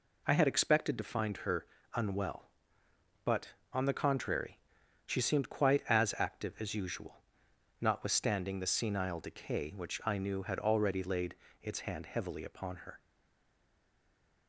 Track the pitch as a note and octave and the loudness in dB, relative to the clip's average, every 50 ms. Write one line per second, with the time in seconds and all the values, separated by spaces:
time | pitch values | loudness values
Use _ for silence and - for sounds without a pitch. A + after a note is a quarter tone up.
0 | _ _ _ _ _ - C#3+ D3 D#3+ C#3 - - - - D3+ D#3 - - B2 A2+ | _ _ _ _ _ 2 4 6 4 4 4 2 4 4 4 4 4 0 -2 -2
1 | G#2 - - A2+ A2 G#2+ G2+ - - G2+ F2+ E2+ - _ - _ _ _ - A#2 | -4 -2 -2 0 0 0 -2 -2 0 0 0 0 -2 _ -20 _ _ _ -2 -2
2 | A2 G2+ F#2+ G2 G2 E2 - - - _ _ _ _ _ _ _ _ _ _ _ | 0 0 0 0 -2 -2 -4 -8 -14 _ _ _ _ _ _ _ _ _ _ _
3 | _ _ _ _ _ A#2+ A#2 G#2 - - - _ _ _ - C3 C3+ C#3 C3+ - | _ _ _ _ _ 2 2 2 0 -8 -20 _ _ _ -2 0 0 0 0 2
4 | - C#3+ C#3 C3 - - E2+ C#2+ - - - _ _ _ _ _ _ _ _ _ | 2 2 2 2 0 0 -2 -2 -2 -6 -10 _ _ _ _ _ _ _ _ _
5 | _ - - C3 A#2+ - D#3 C#3+ C3 - - - D3 C3+ C#3 C#3+ - - A#2 A2 | _ -4 -2 0 2 2 2 2 0 -2 0 4 4 6 6 4 4 4 4 4
6 | A2+ G#2 - - G2 F2+ - _ - F#2 - - A2+ G2+ - G#2+ F#2 F2+ - - | 4 2 0 -2 -2 -2 -2 _ -8 -8 -6 -6 -6 -4 -2 -2 -2 -2 -4 -8
7 | - - - - _ _ _ _ _ _ _ _ _ _ _ _ A#2 A2 G#2 - | -10 -14 -14 -18 _ _ _ _ _ _ _ _ _ _ _ _ 2 2 2 2
8 | - - - - - B2 G#2+ F#2+ F2+ F#2+ F#2+ F#2+ F#2 - - - A#2+ G#2+ G2+ G2+ | -2 -2 0 2 2 2 0 0 0 -2 -2 -2 -2 -2 -2 0 0 0 0 0
9 | F#2 F#2 F2 E2 - - - - - - C3 F#2 D2 D#2 F#2 G2+ F2 - - - | 0 0 -2 -4 -6 -8 -12 -12 -6 -2 -2 -2 -2 -4 -6 -8 -6 -6 -6 -4
10 | - A2+ G#2 G2 F#2+ G2 G2 G2 F#2 - G2 - - G#2+ A2 G#2+ G#2 G2+ F#2 F#2 | -2 -2 0 0 0 -2 -2 -2 -2 -4 -4 0 2 2 4 4 4 2 0 -2
11 | F2+ F#2 F#2+ F2+ F2+ F2 - _ - - - _ - A2 G2+ - - - F2+ E2 | -2 0 0 0 0 -2 -6 _ -20 -20 -20 _ -8 -8 -8 -6 -6 -6 -6 -6
12 | E2 - - A#2+ F#2+ F2+ D#2 D#2 D#2 - _ - F#2+ F#2 F#2 F2 - - - - | -8 -4 -4 -4 -4 -4 -6 -6 -8 -10 _ -8 -8 -8 -8 -8 -12 -16 -16 -16
13 | _ _ _ _ _ _ _ _ _ _ _ _ _ _ _ _ _ _ _ _ | _ _ _ _ _ _ _ _ _ _ _ _ _ _ _ _ _ _ _ _
14 | _ _ _ _ _ _ _ _ _ | _ _ _ _ _ _ _ _ _